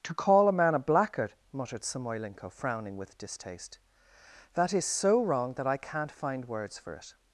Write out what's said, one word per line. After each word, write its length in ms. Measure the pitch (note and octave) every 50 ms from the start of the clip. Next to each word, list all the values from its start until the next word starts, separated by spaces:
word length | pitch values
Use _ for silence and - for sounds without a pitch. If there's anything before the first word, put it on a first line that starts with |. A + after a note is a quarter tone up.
| -
"To 120 | - E3
call 320 | - - G3+ G3 G3 G3+
a 60 | G3+ F#3+
man 200 | F3+ E3+ E3 D#3
a 60 | D3+
blackguard!" 560 | - - D3+ F3 G#3+ - - - A2+ G#2 _ _ _ _
muttered 320 | - C3+ B2+ - B2 A2 -
Samoylenko, 680 | - - C3+ B2 A#2 A2+ A2+ A2 G#2 G2+ - - F#2
frowning 480 | - - - C3 A#2 A2+ A2 G2+ G2
with 220 | G2 F#2+ - - -
distaste 580 | G#2 G2 - - - F#2+ F2+ E2+ - - - _ _ _ _ _ _ _ _ - - - - - - _ _
"that 180 | E3+ F3 F3
is 140 | F#3+ F#3 D#3
so 360 | - - - - G3 G#3+ B3
wrong 340 | A#3+ F#3+ C#3+ B2 B2 B2+ B2+
that 120 | C#3+ C3+
I 80 | C3 C#3
can't 360 | C3+ - - - D#3 D3+ D3
find 360 | - - - C#3 C3+ C3 B2
words 300 | A#2+ A#2 G#2+ G#2+ G2 -
for 160 | - _ E2+ D#2
it!" 220 | D#2+ - - - _ _ _